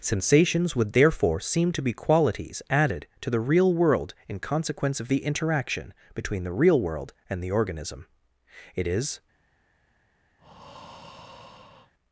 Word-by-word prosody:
Sensations 155 - +3
would 110 -4 -1
therefore 125 - +4
seem 170 +1 0
to 155 - -4
be 125 -4 -2
qualities 155 +5 0
added 150 +2 +1 0.2
to - - -5
the 120 -2 0
real 170 +11 +4
world 170 -3 +1
in 100 - -9
consequence 145 - -3
of 115 - -9
the 135 0 0
interaction 150 -1 -3 0.2
between 100 -4 -6
the 90 -1 -7
real 165 - +5
world 80 -5 -7 0.2
and 95 -2 -6
the 90 - -6
organism. 95 -8 -4 0.7
It 90 -1 -4
is 110 +12 -3
135 Hz, 130 wpm, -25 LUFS, 100-155 Hz, 0.7 s, real